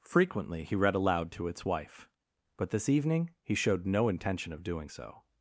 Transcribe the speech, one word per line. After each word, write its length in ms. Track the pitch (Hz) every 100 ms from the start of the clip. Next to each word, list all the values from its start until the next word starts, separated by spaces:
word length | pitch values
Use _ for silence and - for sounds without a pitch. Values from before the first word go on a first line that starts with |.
Frequently 600 | - 170 185 107 80 82
he 120 | 80
read 200 | 101 101
aloud 360 | 95 95 87 85
to 160 | - 85
its 160 | 85
wife, 460 | 95 82 73 - - _ _ _ _ -
but 140 | 87
this 180 | 107 -
evening 420 | 143 147 165 165 _
he 120 | -
showed 300 | 104 - 95
no 240 | 92 101 117
intention 440 | 87 95 92 -
of 100 | 80
doing 280 | 87 85 76
so. 340 | - 57 - _ _